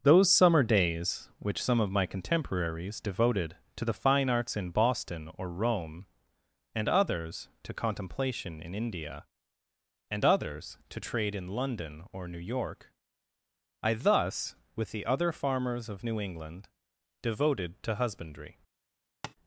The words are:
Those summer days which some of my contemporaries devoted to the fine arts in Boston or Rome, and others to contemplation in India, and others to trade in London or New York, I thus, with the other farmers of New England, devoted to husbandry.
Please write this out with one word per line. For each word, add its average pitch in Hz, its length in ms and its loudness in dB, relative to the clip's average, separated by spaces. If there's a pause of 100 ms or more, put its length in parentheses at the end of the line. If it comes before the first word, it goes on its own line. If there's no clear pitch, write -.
Those 180 300 8
summer 170 300 8
days 87 720 2
which - 240 -4
some 120 180 2
of 101 120 2
my 95 160 2
contemporaries 92 920 -2
devoted 101 580 0 (180)
to - 100 -4
the 110 80 0
fine 135 380 2
arts 120 260 0
in 90 140 -4
Boston 87 680 0
or 92 100 -4
Rome, 90 600 -4 (680)
and 110 160 0
others 98 600 0 (120)
to - 120 -10
contemplation 104 880 -4
in 82 120 -8
India, 85 520 -4 (840)
and 104 160 -2
others 110 540 0 (100)
to - 100 -8
trade 104 360 -2
in 90 120 -6
London 92 640 -4
or 92 160 -8
New 85 120 -8
York, 95 500 -6 (920)
I 113 100 2
thus, 113 640 2 (200)
with 110 140 -2
the 107 160 -6
other 156 260 2
farmers 127 560 -2
of 101 160 -8
New 113 160 -2
England, 87 500 -6 (520)
devoted 113 600 0
to 110 120 -2
husbandry. 80 640 -6 (880)